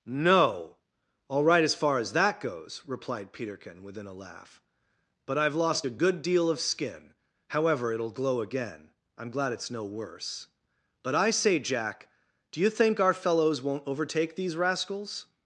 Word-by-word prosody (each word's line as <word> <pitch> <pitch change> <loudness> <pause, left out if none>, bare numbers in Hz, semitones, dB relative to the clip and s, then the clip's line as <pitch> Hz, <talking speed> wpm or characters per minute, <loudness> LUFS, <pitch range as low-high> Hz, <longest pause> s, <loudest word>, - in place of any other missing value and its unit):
"No; 170 +9 +3 0.5
all 140 +1 +1
right 165 +1 +7
as 155 - +3
far 145 -4 +1
as 115 - -4
that 195 +6 +3
goes," 485 -4 -9
replied 120 -6 -8
Peterkin 95 -5 -12
within 100 +1 -13
a 95 - -15
laugh; 95 -3 -17 0.7
"but 135 - -2
I've 150 -1 +3
lost 160 -2 +1
a 125 -4 -5
good 180 +1 +2
deal 175 -1 +2
of 160 - -3
skin. - - -3 0.3
However, 150 -6 +1
it'll 115 0 -4
glow 130 0 -1
again. 100 - -7 0.3
I'm 120 +1 -10
glad 135 -1 -2
it's - - -7
no 115 -3 -7
worse. 105 +1 -9 0.5
But 130 +3 -3
I 205 +7 +4
say, 210 -6 +4
Jack, 115 -6 -4 0.4
do 160 - -7
you 210 - +5
think 220 -1 +3
our 185 -1 +5
fellows 165 -6 +2
won't 140 0 -4
overtake 155 +3 -2
these 185 -2 -4
rascals?" 185 +3 -2
150 Hz, 165 wpm, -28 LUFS, 120-175 Hz, 0.7 s, right